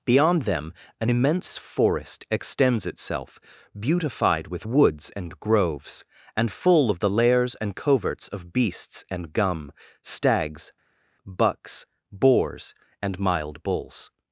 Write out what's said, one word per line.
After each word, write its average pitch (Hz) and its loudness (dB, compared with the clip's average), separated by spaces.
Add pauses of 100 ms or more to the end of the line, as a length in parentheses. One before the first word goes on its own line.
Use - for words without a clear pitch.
Beyond 147 4
them 82 -2 (260)
an 117 0
immense 135 0
forest - -2
extends 120 0
itself, - -6 (380)
beautified 110 0
with 87 -8
woods 110 2
and 87 -8
groves, 92 0 (320)
and 110 0
full 160 4
of 90 0
the 104 0
lairs 120 2
and 104 -4
coverts 92 0
of 87 -10
beasts - -2
and 85 -6
gum, 85 -2 (300)
stags, 82 0 (520)
bucks, - -2 (260)
boars, 98 2 (300)
and 95 -4
mild 80 -2
bulls." - -6 (180)